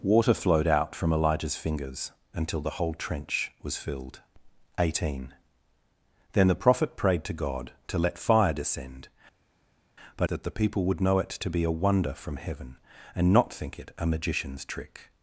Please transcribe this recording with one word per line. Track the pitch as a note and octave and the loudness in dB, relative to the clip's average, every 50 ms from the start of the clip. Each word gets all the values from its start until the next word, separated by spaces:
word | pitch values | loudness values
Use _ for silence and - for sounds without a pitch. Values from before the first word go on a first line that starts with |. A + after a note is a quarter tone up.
| - | 2
Water | G2 G#2+ A2+ A2+ B2 A2 | 4 4 4 6 4 2
flowed | - - F#2+ E2 D#2 D#2 | 2 4 2 2 4 4
out | E2 D2+ D2+ D2+ - - | 4 2 2 2 -2 -6
from | - F2+ E2 D#2+ | -2 0 0 2
Elijah's | D#2+ D#2 D#2 D#2 D#2 - D2+ - | 2 2 2 0 0 -4 -6 -8
fingers | - - E2 D#2 D2 C#2 C2+ C2 - - - _ _ _ _ - | -6 -4 -4 -4 -4 -6 -8 -10 -10 -12 -12 _ _ _ _ -6
until | - E2 - - D#2 | -4 -4 -4 -4 -4
the | D2 D2+ - - | -4 -6 -4 -2
whole | F2 E2 D#2+ | -4 -4 -4
trench | - - - E2+ D2 C#2+ - - - - - _ _ | -6 -6 -6 -6 -6 -6 -6 -6 -6 -6 -8 _ _
was | - E2+ - | -8 -8 -8
filled. | - - D#2+ C#2+ C2+ C2 C2 - - _ _ _ - - - _ _ - _ _ - | -6 -6 -6 -6 -6 -8 -12 -14 -18 _ _ _ -20 -20 -20 _ _ -20 _ _ 0
(Eighteen) | F2 E2+ E2 - F#2 D2+ C#2 C2 C2 B1+ - _ _ _ _ _ _ _ _ _ _ _ _ _ _ _ _ _ _ _ | 0 0 0 -2 -4 -4 -4 -6 -10 -12 -14 _ _ _ _ _ _ _ _ _ _ _ _ _ _ _ _ _ _ _
Then | - G#2+ F#2+ | 4 4 6
the | F#2 F2+ - - | 6 4 6 6
prophet | B2 B2 - D#3+ - - | 4 6 6 0 -4 -2
prayed | - - G2 F#2 D#2+ - | 0 2 2 2 2 -2
to | - F2 | -6 -6
God | D#2 D2+ C#2 C2 B1+ B1+ - - _ _ | -4 -4 -4 -4 -6 -8 -10 -16 _ _
to | - - | -4 -2
let | E2+ E2+ F2 - | 0 0 0 -2
fire | - - - A2+ A2 G#2 E2+ D2+ | -2 2 4 4 6 6 4 2
descend, | D2 C2+ - - C#2+ C2 C2 C2 C2 B1+ - _ _ _ - _ _ _ _ _ _ _ _ _ _ _ _ _ - - - _ | -2 -4 -6 -6 -8 -10 -12 -14 -16 -16 -18 _ _ _ -20 _ _ _ _ _ _ _ _ _ _ _ _ _ -20 -20 -20 _
but | - F#2 | -4 -2
that | E2 E2+ D#2+ - | -2 -2 -4 -4
the | E2+ | -6
people | - - G#2+ G#2 - G#2 F2+ | -2 0 0 0 0 0 0
would | F2+ F#2 E2 | 0 0 2
know | F#2+ F#2+ F#2+ F#2+ | 4 4 4 4
it | F2+ - | 2 -2
to | - - - F#2 | -8 -8 -6 -2
be | E2 E2+ E2 | 0 0 0
a | E2 | 0
wonder | E2 E2 F#2 G2+ G2 G2 E2 C2+ C#2 | 0 2 2 2 4 4 2 0 -4
from | - - D2+ D2+ | -6 -8 -8 -8
heaven, | C#2+ - E2+ D2+ C#2 C2 B1+ B1+ _ _ _ - - - - - | -6 -6 -8 -8 -8 -10 -16 -16 _ _ _ -20 -20 -20 -10 -2
and | F#2 F2+ F2+ | 2 4 6
not | F#2+ A#2 - - | 6 6 4 4
think | - - - C2 - - | -4 -10 -10 -10 -8 -12
it | - - - - | -14 -14 -8 -4
a | F2 | -2
magician's | E2 D#2+ D#2 - E2 D#2 - - C#2 C2+ C2+ - | 0 0 0 -2 -2 -4 -4 -6 -8 -10 -12 -12
trick. | - - C#2+ - - _ - - _ _ _ | -10 -10 -10 -12 -12 _ -20 -20 _ _ _